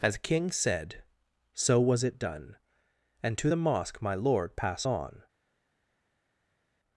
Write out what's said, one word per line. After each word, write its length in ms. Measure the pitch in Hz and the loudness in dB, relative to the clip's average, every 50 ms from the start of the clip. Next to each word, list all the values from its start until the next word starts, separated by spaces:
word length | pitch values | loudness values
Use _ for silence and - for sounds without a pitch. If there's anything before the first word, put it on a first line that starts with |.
As 160 | - 110 101 | 0 0 -2
King 340 | - - - 160 165 175 185 | -2 -2 0 0 0 0 -2
said, 520 | - - - 120 90 82 78 82 - - - _ _ _ _ _ _ _ _ _ _ | -4 -2 0 0 0 -2 -4 -10 -14 -16 -18 _ _ _ _ _ _ _ _ _ _
so 260 | - - - 123 120 | -2 2 4 4 6
was 240 | 120 127 123 120 127 | 6 4 4 2 0
it 140 | 123 - | -2 -2
done, 400 | - 113 87 78 76 69 - 101 _ _ _ _ _ _ _ _ _ _ _ _ _ | -4 -6 -6 -6 -8 -12 -16 -18 _ _ _ _ _ _ _ _ _ _ _ _ _
And 160 | - 113 110 | -4 -4 -2
to 140 | - - 151 | 0 2 2
the 80 | 165 | 2
mosque 440 | 165 165 160 131 95 85 - - - | 4 2 2 2 2 0 -4 -8 -6
my 140 | 113 101 98 | -4 -2 -2
lord 400 | 95 113 139 131 98 85 85 _ | 0 2 2 4 2 2 -2 _
pass 320 | - - 95 90 - - | -4 -4 -4 -4 -2 -2
on. 380 | 135 120 87 71 - - - - _ _ _ _ _ _ _ _ _ _ _ _ _ _ _ _ _ _ _ _ _ _ _ _ _ _ _ _ _ _ _ _ _ _ | -2 -2 -2 -4 -8 -12 -18 -20 _ _ _ _ _ _ _ _ _ _ _ _ _ _ _ _ _ _ _ _ _ _ _ _ _ _ _ _ _ _ _ _ _ _